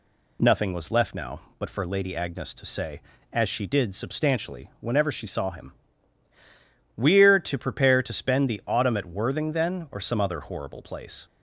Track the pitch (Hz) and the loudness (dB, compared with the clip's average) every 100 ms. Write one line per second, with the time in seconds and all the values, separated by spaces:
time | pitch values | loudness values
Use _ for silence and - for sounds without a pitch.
0 | _ _ _ - 120 107 101 90 - 113 | _ _ _ 2 4 4 2 -2 0 0
1 | 117 87 64 73 - _ 104 - 90 98 | 0 -4 -10 -12 -16 _ -8 -4 -4 -4
2 | 92 80 87 85 78 - - - 82 73 | -4 -4 -6 -6 -8 -8 -6 -6 -6 -8
3 | - - _ 120 113 - 98 139 113 95 | -16 -20 _ -2 -2 -2 0 0 0 -4
4 | 95 - 147 127 - 64 - _ 113 131 | -6 -2 0 0 -4 -12 -16 _ -2 0
5 | 151 - 107 - 95 87 67 - _ _ | 0 -4 -4 -4 -4 -6 -16 -20 _ _
6 | _ _ _ _ - - _ _ _ - | _ _ _ _ -20 -20 _ _ _ 0
7 | 131 196 202 196 - 131 131 - 135 127 | 4 8 8 6 2 -2 -4 2 4 4
8 | 127 - - 127 135 107 - 113 127 110 | 2 -2 2 2 2 0 0 2 2 0
9 | 87 87 117 143 156 160 165 185 160 104 | -2 -2 -2 -2 -2 -2 -2 -4 -6 -6
10 | - 110 98 80 - 85 71 - - 80 | -2 0 0 -2 -6 -8 -8 -12 -10 -12
11 | 58 - - _ | -8 -10 -10 _